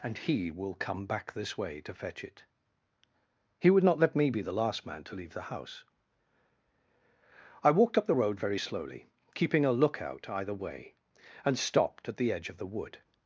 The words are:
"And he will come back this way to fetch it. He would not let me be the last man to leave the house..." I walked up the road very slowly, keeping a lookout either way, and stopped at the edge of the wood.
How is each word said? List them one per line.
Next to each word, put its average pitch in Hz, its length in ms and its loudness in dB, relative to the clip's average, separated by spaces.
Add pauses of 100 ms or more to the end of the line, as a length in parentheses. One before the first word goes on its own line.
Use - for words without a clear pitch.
"And 123 140 -6
he 104 320 0
will 92 240 -6
come 98 320 -6
back 104 280 -6
this 107 240 -8
way 78 240 -6
to - 120 -12
fetch - 300 -10
it. - 220 -18 (1120)
He 180 100 8
would 190 140 8
not 175 160 6
let 156 160 4
me 147 140 4
be 113 120 0
the 90 100 -6
last 107 340 -2
man 78 200 -10
to - 100 -12
leave 90 180 -10
the 90 100 -6
house..." - 420 -10 (1800)
I 151 80 8
walked 220 260 4
up 214 100 2
the 160 100 2
road 104 240 2
very 101 200 -2
slowly, 76 500 -6 (280)
keeping 156 300 2
a 131 80 2
lookout 117 560 0
either 98 240 -4
way, 80 400 -8 (520)
and 135 120 2
stopped - 520 0
at 110 80 -10
the 120 140 0
edge 85 180 -6
of 92 100 -14
the 98 80 -8
wood. 98 320 -8 (280)